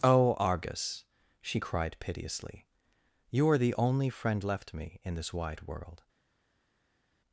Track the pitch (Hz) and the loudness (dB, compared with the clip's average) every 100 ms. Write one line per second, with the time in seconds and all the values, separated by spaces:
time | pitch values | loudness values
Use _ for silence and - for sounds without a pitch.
0 | 127 131 123 - 98 87 - - - - | 8 6 6 4 2 0 -4 -8 -8 -10
1 | _ _ _ _ - 117 - 87 80 - | _ _ _ _ -6 -4 -2 -2 -2 -4
2 | - 85 - - - - _ _ _ _ | -8 -6 -8 -10 -12 -16 _ _ _ _
3 | _ _ _ 120 151 147 123 - 120 135 | _ _ _ 2 4 4 4 4 2 2
4 | 135 - 117 107 98 98 - 78 80 90 | 0 -2 0 0 0 -4 -6 -10 -10 -10
5 | 92 85 78 87 80 78 80 76 80 82 | -6 -6 -4 -6 -6 -8 -10 -12 -12 -18
6 | _ _ _ _ _ _ _ _ _ _ | _ _ _ _ _ _ _ _ _ _
7 | _ _ _ | _ _ _